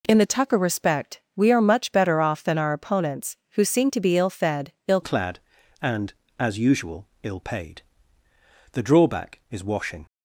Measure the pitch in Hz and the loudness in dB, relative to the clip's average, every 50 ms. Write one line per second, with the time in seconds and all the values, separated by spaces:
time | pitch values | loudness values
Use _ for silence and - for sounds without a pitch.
0 | - - 220 214 208 - - 254 269 - 262 202 180 175 - - - 185 156 143 | 4 4 4 4 4 2 0 -4 0 0 0 0 0 0 -2 -2 0 0 -2 -2
1 | - _ - - _ _ _ 190 202 226 240 233 220 208 214 247 - - - 196 | -6 _ -18 -20 _ _ _ 0 2 4 4 4 4 4 2 2 0 -2 0 2
2 | 185 175 160 156 156 156 151 - - - 160 156 156 151 151 147 - - 202 190 | 2 2 2 2 2 0 -2 -2 -4 -2 -2 -2 -2 -2 -4 -6 -6 -4 -2 -2
3 | 170 147 139 135 - - - _ _ _ _ - 208 - - 247 262 277 - 233 | -2 -4 -6 -8 -10 -12 -14 _ _ _ _ 0 0 0 0 0 0 0 -2 0
4 | 185 185 175 175 180 190 - - 185 160 151 143 139 - _ _ _ - 190 190 | 0 2 2 2 0 0 -2 -2 -2 -2 -2 -4 -8 -10 _ _ _ -2 -2 0
5 | - - 151 113 92 90 90 - _ _ _ _ _ _ _ _ - 131 117 107 | 0 -2 -2 -2 -2 -4 -8 -12 _ _ _ _ _ _ _ _ -4 -2 -2 -2
6 | 101 98 _ _ _ _ _ - 127 113 98 107 117 131 139 - - 82 80 85 | -4 -6 _ _ _ _ _ -4 -4 -4 -2 0 2 2 2 2 -2 -10 -12 -12
7 | 101 _ _ _ - 110 95 90 _ - 123 101 85 78 82 - _ _ _ _ | -16 _ _ _ -10 -8 -8 -8 _ -8 -8 -8 -10 -12 -16 -20 _ _ _ _
8 | _ _ _ _ _ _ _ _ _ _ _ _ _ _ _ 127 113 123 147 170 | _ _ _ _ _ _ _ _ _ _ _ _ _ _ _ -6 2 4 6 6
9 | 170 123 104 85 - - - _ _ _ - 95 92 101 104 98 - - - 82 | 6 4 0 -6 -8 -10 -18 _ _ _ -12 -10 -6 -4 -6 -4 -6 -8 -10 -12
10 | 76 _ _ _ | -18 _ _ _